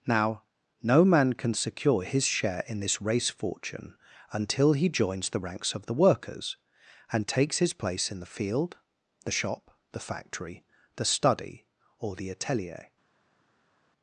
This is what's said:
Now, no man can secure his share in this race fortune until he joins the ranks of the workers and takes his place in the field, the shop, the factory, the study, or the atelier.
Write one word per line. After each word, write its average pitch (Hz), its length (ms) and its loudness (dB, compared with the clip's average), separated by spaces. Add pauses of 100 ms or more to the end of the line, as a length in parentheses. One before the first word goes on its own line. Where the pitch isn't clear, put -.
Now, 110 380 2 (380)
no 131 240 6
man 143 280 6
can 117 200 0
secure - 480 0
his 131 240 -2
share - 420 -2
in 107 120 -6
this 98 220 -2
race 113 280 0
fortune - 680 -8 (380)
until 135 400 4
he 143 160 2
joins 95 400 0
the 104 100 -2
ranks 90 360 -6
of 101 100 -8
the - 80 -4
workers - 640 2 (540)
and 107 160 0
takes 147 320 0
his 175 140 2
place 92 380 -4
in 98 80 -8
the 87 60 -10
field, 117 520 -4 (480)
the 104 60 -4
shop, - 460 -6 (160)
the 110 60 -10
factory, - 640 -10 (340)
the 120 80 -4
study, - 600 0 (320)
or 101 160 -6
the 92 140 -8
atelier. 92 600 -6 (1120)